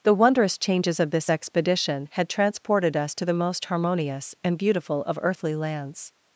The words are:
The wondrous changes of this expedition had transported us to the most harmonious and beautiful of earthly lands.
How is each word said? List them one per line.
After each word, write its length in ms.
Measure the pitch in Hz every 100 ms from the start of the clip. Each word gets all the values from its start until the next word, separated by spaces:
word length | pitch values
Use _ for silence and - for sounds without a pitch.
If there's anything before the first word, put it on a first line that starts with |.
The 120 | -
wondrous 420 | 202 233 262 196 -
changes 420 | - 185 175 165
of 120 | 156
this 180 | 160 -
expedition 800 | 160 - 180 160 180 - 143 143
had 180 | - 170
transported 680 | - 202 - - 208 175
us 200 | 147 147
to 100 | -
the 80 | 175
most 320 | 170 175 180
harmonious 680 | - 170 170 180 147 135 - -
and 120 | 180
beautiful 480 | 170 202 196 - 147
of 120 | - 156
earthly 320 | 180 185 165
lands. 580 | 156 156 151 139 160 - _ _